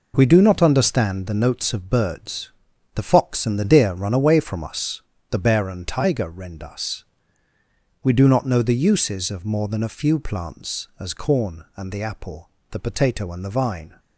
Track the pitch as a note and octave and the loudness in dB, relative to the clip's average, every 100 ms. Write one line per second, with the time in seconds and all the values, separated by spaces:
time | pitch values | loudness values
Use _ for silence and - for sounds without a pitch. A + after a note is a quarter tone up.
0 | _ - C3 E3+ G#3+ - E3 C3+ - - | _ 2 6 8 6 6 4 4 2 2
1 | G#2 F#2+ F#2 G#2 B2 B2 - G#2+ F#2 B2 | 0 -2 -4 0 0 0 -4 -6 -2 -2
2 | G2 D#2 - - - _ _ _ _ - | -2 -6 -12 -14 -14 _ _ _ _ -10
3 | - F3+ - - A#2 G#2 G2+ D3+ G#2+ F2+ | 4 2 4 -6 -4 -2 4 4 4 -2
4 | G2+ B2 C#3+ D#3+ - F2 D2+ - - - | -2 2 4 2 0 -8 -8 -8 -10 -10
5 | _ _ _ A2 G2 A2 F#2+ F#2 F2 - | _ _ _ -2 2 2 -2 -8 -8 -2
6 | F#3+ C#3+ E2+ F2 F2+ D#2+ - - - - | -2 -2 -6 -8 -14 -12 -16 -12 -10 -10
7 | _ _ _ _ _ _ _ _ _ _ | _ _ _ _ _ _ _ _ _ _
8 | C3 B2 C3+ C3 C3 B2 A#2+ A#2+ F3 G#3 | 0 6 6 6 2 0 2 2 2 0
9 | - F#2+ F2+ G2 G#2 G#2+ G#2 G#2+ A2 - | -2 -6 -8 -6 -4 -4 -2 -2 -4 -2
10 | D3 D#3 - G2 E2 - - - - _ | 0 0 -2 -6 -8 -12 -12 -12 -12 _
11 | F#2 - - C#3 G#2 E2 - - F#2+ G2+ | -12 -6 0 0 0 -8 -18 -12 -10 -6
12 | G#2+ G2 F#2+ D#2 - _ _ G#2+ A2+ - | -8 -8 -12 -14 -18 _ _ -8 -6 0
13 | C3+ - F#2 F2 F#2+ A2+ B2+ F2 D#2 - | 0 0 -8 -8 -4 -2 -2 -6 -14 -20
14 | _ | _